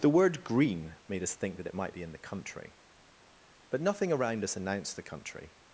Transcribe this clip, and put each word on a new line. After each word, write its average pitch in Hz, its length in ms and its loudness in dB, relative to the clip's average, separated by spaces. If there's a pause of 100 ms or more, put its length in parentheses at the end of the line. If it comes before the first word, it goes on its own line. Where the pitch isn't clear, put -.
The 151 80 8
word 170 340 6
"green" 98 520 2 (120)
made 95 140 -2
us 90 140 -2
think 95 220 -4
that 87 100 -8
it 85 80 -8
might 92 180 -4
be 90 100 -10
in 82 100 -8
the 80 60 -14
country. - 600 -10 (920)
But 131 120 0
nothing 190 320 2
around 113 300 2
us - 120 -4
announced 95 400 -4
the 90 60 -10
country. - 580 -14 (140)